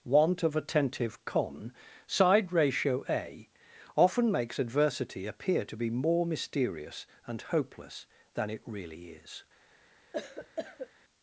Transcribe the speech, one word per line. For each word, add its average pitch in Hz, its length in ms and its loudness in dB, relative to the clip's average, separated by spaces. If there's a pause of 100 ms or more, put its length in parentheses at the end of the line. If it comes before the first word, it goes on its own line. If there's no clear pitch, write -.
Want 156 380 4
of 151 140 2
attentive 139 680 0
con 101 500 -2 (320)
side 190 440 6
ratio 143 560 2
a 98 400 -4 (480)
often 208 360 4
makes 123 260 0
adversity 123 680 0
appear 131 380 -2
to 113 120 -10
be 117 140 0
more 160 340 0
mysterious 117 800 -4 (220)
and 117 160 -6
hopeless - 640 -4 (280)
than 107 160 -2
it 110 140 -8
really 87 460 -10
is. - 340 -16 (1800)